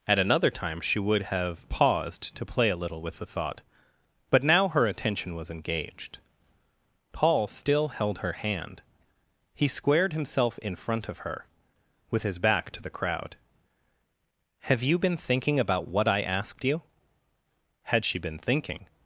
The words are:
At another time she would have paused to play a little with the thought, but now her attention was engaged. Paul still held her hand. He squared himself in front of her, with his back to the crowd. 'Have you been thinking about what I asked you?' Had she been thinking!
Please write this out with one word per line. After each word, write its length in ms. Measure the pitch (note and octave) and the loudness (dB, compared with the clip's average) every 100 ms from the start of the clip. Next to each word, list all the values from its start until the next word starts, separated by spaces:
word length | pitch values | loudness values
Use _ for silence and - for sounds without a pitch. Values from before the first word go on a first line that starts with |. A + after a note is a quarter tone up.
| - | 2
At 120 | G2+ | 2
another 320 | F#2+ D3+ D#3 | 4 4 2
time 300 | - F2 E2 | 0 -6 -4
she 180 | - G#2+ | -2 0
would 240 | G2+ G#2+ | 2 0
have 440 | G2 F#2 F2+ F2 - | 0 -2 -2 -4 -8
paused 680 | - C#3 F2+ D#2+ - - | 2 4 4 -2 -6 -10
to 100 | - | -8
play 240 | F#2 - A2+ | -4 2 2
a 60 | |
little 260 | F2 E2+ E2 | 2 -4 -4
with 180 | E2 - | -6 -8
the 60 | |
thought, 360 | - F2 D2+ - _ _ _ _ _ _ _ | -8 -4 -4 -6 _ _ _ _ _ _ _
but 140 | C3 | 2
now 260 | C#3 F3 G3 | 4 4 4
her 160 | D3+ | 2
attention 500 | A2+ - A2+ G2+ F#2 | 2 2 -2 -2 -4
was 160 | E2 D#2+ | -6 -6
engaged. 680 | E2 E2 E2 C#2+ - - - _ _ _ _ _ _ _ _ _ | -8 -4 -4 -4 -12 -16 -16 _ _ _ _ _ _ _ _ _
Paul 360 | - D#3+ C#3+ G#2+ | 0 2 4 0
still 420 | - - D3 D3+ | -2 0 2 0
held 300 | - G#2+ G2 | -2 -2 0
her 140 | F2+ | -4
hand. 480 | - G#2+ F#2 - - _ _ _ _ _ _ _ | -4 -4 -4 -6 -14 _ _ _ _ _ _ _
He 140 | - C#3+ | -2 0
squared 460 | - - D3+ F#3 | 2 2 2 2
himself 440 | D#3 C#3+ - A#2+ - | -2 -2 0 0 0
in 160 | G#2+ | -6
front 340 | F2+ - A2+ A2 | -6 -4 -4 -4
of 100 | F2+ | -8
her, 260 | - - - _ _ _ _ _ _ | -8 -8 -12 _ _ _ _ _ _
with 140 | A2+ | -2
his 160 | G#2 F2 | 0 2
back 320 | G#2+ G2+ - | 2 2 -2
to 100 | - | -10
the 80 | D#2+ | -10
crowd. 460 | - F2+ E2 - - _ _ _ _ _ _ _ _ _ _ _ _ | -4 -2 -2 -6 -16 _ _ _ _ _ _ _ _ _ _ _ _
'Have 180 | - B2 | 0 2
you 160 | B2+ E3+ | 2 2
been 200 | F3+ E3+ | 2 -2
thinking 420 | - B2+ D3 D3 | 0 2 4 2
about 280 | G2 F#2 E2 | 2 0 2
what 200 | F#2 A2 | 2 4
I 140 | G2+ | 2
asked 420 | - F#2+ G2+ - | 0 -2 -4 -4
you?' 200 | B2+ D#3+ _ _ _ _ _ _ _ _ _ _ | -2 -2 _ _ _ _ _ _ _ _ _ _
Had 200 | - A2+ | 0 0
she 140 | - F2+ | 2 -2
been 200 | E2 D#2 | -4 -4
thinking! 480 | - C#3+ - C#2 - _ | 0 0 -2 -10 -12 _